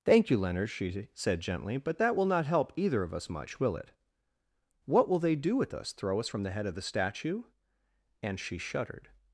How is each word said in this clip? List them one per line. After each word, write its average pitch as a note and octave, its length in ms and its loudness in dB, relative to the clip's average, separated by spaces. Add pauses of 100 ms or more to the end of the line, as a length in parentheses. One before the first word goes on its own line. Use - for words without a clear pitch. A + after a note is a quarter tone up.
"Thank A3+ 260 8
you, B2+ 80 6
Leonard," F#2+ 320 0
she G2 440 -6
said F2 280 -2
gently, F#2+ 360 -4
"but E3 220 -4
that A3+ 180 2
will F#3+ 120 2
not F3+ 200 2
help D3 320 2
either D#3 260 2
of E2+ 100 -4
us E2+ 160 -6
much, C#2+ 300 -8
will A#2+ 180 0
it? - 140 -12 (920)
What F3+ 240 4
will F3+ 100 2
they E3 160 2
do D#3+ 220 0
with - 160 -2
us? - 200 -10
Throw G2 260 -2
us A#2 100 -4
from G2+ 160 -4
the F#2+ 80 -2
head G#2 160 -4
of F2 80 -4
the F#2 80 -8
statue?" D3+ 640 -4 (760)
and G2 180 -4
she - 180 -8
shuddered. - 520 -8 (220)